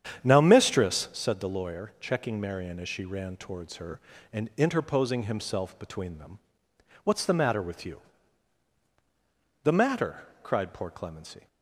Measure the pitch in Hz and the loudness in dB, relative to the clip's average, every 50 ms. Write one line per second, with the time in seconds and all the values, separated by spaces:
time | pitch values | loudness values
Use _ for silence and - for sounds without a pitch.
0 | _ - - - - 123 131 143 151 170 220 262 247 - - 135 110 92 - - | _ -16 -16 -2 6 8 8 8 10 10 10 10 8 6 4 4 2 4 2 -2
1 | - - - - - - 107 95 98 95 95 95 92 87 85 87 104 113 _ _ | -4 -6 -10 -6 -4 -4 -4 -2 -4 -6 -4 -4 -6 -6 -8 -10 -12 -14 _ _
2 | - - 127 123 - 120 110 104 101 101 98 95 90 87 87 87 90 - - - | -4 -4 -4 -4 -4 -6 -6 -4 -4 -4 -6 -6 -6 -8 -8 -8 -8 -8 -8 -8
3 | 95 90 98 95 95 92 92 - - - 95 87 85 82 - - 87 85 113 - | -8 -8 -6 -8 -6 -8 -10 -12 -10 -10 -10 -10 -10 -14 -14 -12 -12 -12 -12 -14
4 | _ - - - - _ - 107 110 113 _ - 147 165 160 165 156 - 147 135 | _ -20 -20 -20 -20 _ -6 -6 -6 -6 _ 2 2 2 2 0 -2 0 0 0
5 | 135 117 127 123 113 107 113 107 - - - 98 95 92 - - - - - 104 | 2 2 0 -4 -2 -4 -6 -6 -4 -4 -4 -4 -4 -6 -10 -16 -16 -12 -8 -8
6 | 92 90 82 76 73 73 92 - _ _ _ _ _ _ _ _ _ _ - - | -8 -8 -10 -12 -16 -18 -20 -20 _ _ _ _ _ _ _ _ _ _ -20 -4
7 | _ 202 208 - - - 180 165 151 120 110 104 92 85 85 - - 92 71 - | _ -2 0 0 2 0 2 4 4 2 2 0 -2 -4 -8 -10 -12 -12 -12 -14
8 | - _ _ _ _ _ _ _ _ _ _ _ _ _ _ _ _ _ _ _ | -20 _ _ _ _ _ _ _ _ _ _ _ _ _ _ _ _ _ _ _
9 | _ _ _ _ _ _ _ _ _ _ _ _ _ 147 160 185 233 277 269 - | _ _ _ _ _ _ _ _ _ _ _ _ _ 2 4 4 2 2 2 -2
10 | 117 82 - - - - - _ - - 131 104 95 90 - - 95 87 - - | -4 -6 -6 -12 -20 -20 -20 _ -6 -2 -2 -2 -2 -4 -8 -10 -10 -10 -8 -10
11 | - 85 80 78 80 - - - _ _ _ _ | -12 -12 -12 -14 -16 -18 -20 -20 _ _ _ _